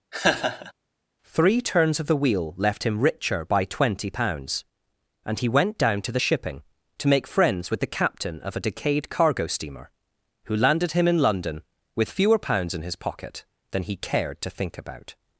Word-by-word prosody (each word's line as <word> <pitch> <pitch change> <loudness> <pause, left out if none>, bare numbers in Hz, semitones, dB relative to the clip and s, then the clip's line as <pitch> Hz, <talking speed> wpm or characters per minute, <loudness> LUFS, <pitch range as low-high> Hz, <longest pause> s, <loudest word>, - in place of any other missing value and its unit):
Three 190 +9 +3
turns 160 -9 +2
of 150 - -5
the 160 - +3
wheel 100 - 0
left 105 +3 0
him 110 -1 0
richer 95 - +1
by 95 +4 +1
twenty 105 - -1
pounds, 90 - -3 0.6
and 110 0 -3
he 120 - 0
went 185 - +3
down 100 -3 +2
to - - -4
the 125 - 0
shipping - - 0 0.4
to 140 - -2
make 140 -1 +4
friends 95 - +2
with - - -2
the - - 0
captain 80 -2 -2
of - - -7
a - - -3
decayed 145 0 -1
cargo 155 - +2
steamer, 70 -6 -6 0.5
who 110 - -3
landed 155 +9 +3
him 175 +1 +3
in 170 -1 +4
London 90 - 0 0.3
with 110 -1 0
fewer 210 +4 +4
pounds 95 - -1
in 80 - -5
his 90 +1 -5
pocket - - -8 0.3
than 95 -1 -2
he 100 0 -5
cared - - -3
to - - -3
think - - -6
about. - - -13
115 Hz, 180 wpm, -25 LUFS, 95-160 Hz, 0.6 s, make